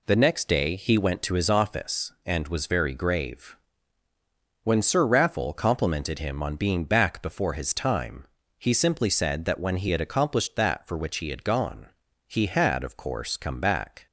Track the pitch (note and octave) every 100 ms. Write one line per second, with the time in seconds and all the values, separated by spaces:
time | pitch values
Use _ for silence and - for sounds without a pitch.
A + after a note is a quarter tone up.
0 | - - C3+ - - D#2+ D2 F#2 - A2
1 | F#2+ F2+ - F2+ F2 G#2 G#2 - - -
2 | - _ - E2+ D2+ E2 - F2 D2+ C2+
3 | F2 F2 C2 A#1+ - - _ _ _ _
4 | _ _ _ _ _ _ - A2 G#2 F#3
5 | C3 B2 E3 - C2 - A2 B2+ G2 D2+
6 | C#2+ D#2+ D#2 C#2 D2 D2 G2+ F2+ D#2 A2
7 | F#2 - - - F#2+ D2 C#2 - C3+ G2+
8 | A1+ C2 - _ _ _ B2 A#2+ E3+ E3
9 | G#2+ - D#2+ D2 E2 - F#2 F#2 F#2+ E2
10 | D#2+ C3+ D3 A#2+ - - G#2+ - - E2
11 | D#2 - D#2 C2 - A#2+ F2 G#1 - _
12 | _ _ _ A2+ G#2+ E3 D#3 C2 B1+ -
13 | - A#1 A#1+ - D#2+ B1+ G2 D#2 G1+ -
14 | -